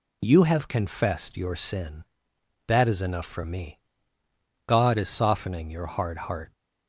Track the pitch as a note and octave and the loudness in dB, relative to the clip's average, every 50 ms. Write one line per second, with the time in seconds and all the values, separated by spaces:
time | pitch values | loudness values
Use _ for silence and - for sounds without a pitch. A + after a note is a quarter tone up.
0 | _ _ _ _ - G#2+ C#3 F#3 F3 D#3 E3 D3+ - - - A#2+ G#2 F#2 - - | _ _ _ _ 4 6 8 8 8 6 2 0 0 -2 -2 -2 -2 -2 -2 -2
1 | - G2+ E2+ - - - - - F#2 F2+ F2 - - - - F#2+ F2 D#2 D2+ D#2 | 0 0 0 -2 -6 -8 -6 -6 -4 -4 -4 -4 -4 -4 -4 -4 -6 -8 -10 -14
2 | - _ _ _ _ _ _ _ _ _ _ _ _ - A2+ A#2+ B2+ A#2 G#2 F#2 | -16 _ _ _ _ _ _ _ _ _ _ _ _ 0 2 2 4 2 0 0
3 | F#2+ F#2 F2+ F2 E2 - - - E2 E2 E2+ F#2 F2 D#2 - _ _ _ _ _ | -2 -4 -4 -4 -6 -8 -8 -8 -6 -6 -6 -8 -8 -10 -14 _ _ _ _ _
4 | _ _ _ _ _ _ _ _ _ _ _ _ _ - A#2+ A2+ A#2+ B2 A#2 G#2+ | _ _ _ _ _ _ _ _ _ _ _ _ _ 2 4 4 4 4 2 2
5 | G2 - - - A#2 G#2+ G#2+ - - G2 F2+ E2 D#2+ D#2 D#2 E2+ F2 D#2+ - - | 0 0 0 2 2 2 2 0 -2 -8 -8 -6 -8 -8 -8 -8 -8 -6 -4 -4
6 | F2+ E2+ E2+ E2+ - - F#2+ D#2+ D#2+ - _ _ _ _ _ _ _ | -4 -4 -6 -8 -6 -6 -6 -8 -8 -14 _ _ _ _ _ _ _